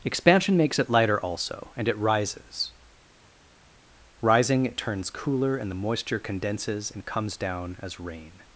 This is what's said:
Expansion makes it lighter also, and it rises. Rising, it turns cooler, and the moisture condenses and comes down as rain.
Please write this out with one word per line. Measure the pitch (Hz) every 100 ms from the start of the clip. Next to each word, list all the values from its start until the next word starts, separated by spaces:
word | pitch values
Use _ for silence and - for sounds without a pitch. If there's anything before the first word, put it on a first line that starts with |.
Expansion | 131 - 170 190 190 185
makes | 151 -
it | 127
lighter | 117 110 104
also, | 90 85 - - - -
and | 117
it | 104
rises. | 107 107 104 - - - - - - - - _ - _ _ - - - _ - - -
Rising, | 113 117 127 131 127
it | -
turns | - 98 95
cooler, | - - 135 135 135
and | 104
the |
moisture | 92 107 117 - 110
condenses | - 95 104 107 - 104 104
and | 107 -
comes | 113 107 -
down | 95 90 90 90
as | 95 -
rain. | 87 82 78 95 -